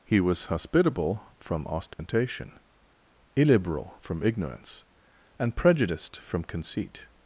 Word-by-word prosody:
He 105 - +4
was 90 -2 +2
hospitable - - +2 0.2
from - - -5
ostentation, 115 +10 -3 0.8
illiberal 110 - +4
from 80 - -6
ignorance, 100 - -2 0.6
and 120 -1 -1
prejudiced 130 - +3
from 90 -2 -5
conceit. 80 0 -6
100 Hz, 100 wpm, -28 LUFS, 85-120 Hz, 0.8 s, He